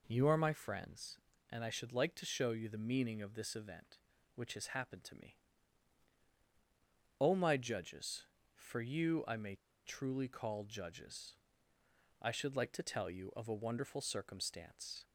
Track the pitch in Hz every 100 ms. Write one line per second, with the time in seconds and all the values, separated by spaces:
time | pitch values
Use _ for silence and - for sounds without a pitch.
0 | - 117 143 160 156 151 - 98 - -
1 | - - _ _ _ 117 113 - 117 120
2 | 123 - - - 123 113 110 107 110 127
3 | 120 110 101 110 104 110 104 85 - -
4 | _ _ _ - 120 110 - 131 127 92
5 | - - - - _ _ _ _ _ _
6 | _ _ _ _ _ _ _ _ _ _
7 | _ _ 147 190 175 143 117 104 82 71
8 | - - - _ _ - - 120 117 151
9 | 165 160 - 113 104 98 _ _ - -
10 | 135 131 127 - 113 107 104 107 87 -
11 | - - - - _ _ _ _ _ _
12 | _ _ 117 - 143 131 123 - - -
13 | 90 92 95 - 110 107 113 117 - 143
14 | - 104 - 98 - 85 82 - - -
15 | -